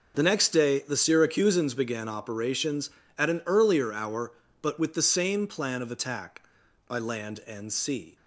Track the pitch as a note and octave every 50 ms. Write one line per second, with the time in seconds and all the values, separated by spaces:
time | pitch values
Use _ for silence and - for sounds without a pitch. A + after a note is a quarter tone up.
0 | _ _ _ C3+ D3+ F3+ G#3 G3+ - - - D#3+ D3+ C#3+ C#3 C#3 - - D3 -
1 | - D#3 D#3+ D#3+ D#3+ D3+ - - G3 G#3 F#3 F3+ D#3+ C#3 A#2+ B2+ C3+ A#2 A#2+ A2+
2 | A2 A2+ G#2+ G#2+ - - A2+ A2+ A2+ B2+ C3 - - D#3 D3 D3 C#3 - - -
3 | _ _ _ - D3 D#3+ E3+ E3+ - F3 F#3 G#3+ A3+ G#3+ F#3 D3 B2+ A2 G#2 G#2+
4 | A2 G#2+ A2 A#2 A#2+ A2+ - _ _ _ _ _ - D3+ D3 - D#3+ D#3 - E3+
5 | D3 - - F#3 F3 F#3+ G3+ G#3 G#3 G3+ - - C#3+ C3 B2+ B2 B2 A#2 A#2+ -
6 | - C3 B2 G#2 F2+ F2 _ - _ _ _ _ _ _ _ _ _ _ B2 A#2+
7 | A2+ A2+ A#2 A2 G#2 G#2+ G#2+ G#2+ - A2+ A2 G2+ G2+ G#2+ G#2 - - - C#3 A2+
8 | E2 D#2+ - _ _